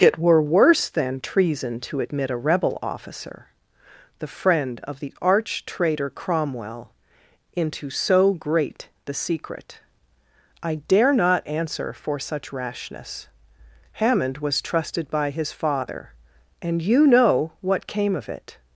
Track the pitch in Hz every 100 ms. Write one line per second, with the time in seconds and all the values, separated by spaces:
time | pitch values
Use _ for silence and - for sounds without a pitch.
0 | 170 160 170 160 147 175 285 330 - 165
1 | 131 131 - 196 180 143 123 120 - 139
2 | 120 143 131 123 135 180 196 - 113 -
3 | - - - - - _ _ _ - -
4 | _ _ 151 - 190 165 131 120 - 139
5 | 139 - 175 202 220 - - - 170 151
6 | 143 - - 165 147 127 107 117 117 _
7 | _ _ _ _ _ - 156 - 139 -
8 | - 185 196 175 151 160 147 - - _
9 | - 143 - 165 - - - - _ _
10 | _ _ _ _ _ _ 165 156 - 190
11 | 254 269 180 180 - 151 165 - 135 -
12 | - 143 - 147 - 131 127 123 - -
13 | - - - _ _ _ - - _ -
14 | 220 233 131 135 147 - - 165 156 -
15 | 151 151 147 143 151 - 156 139 127 -
16 | - - _ _ _ _ 170 170 170 247
17 | 302 247 233 131 160 _ 185 190 - 208
18 | 208 170 - 78 - - _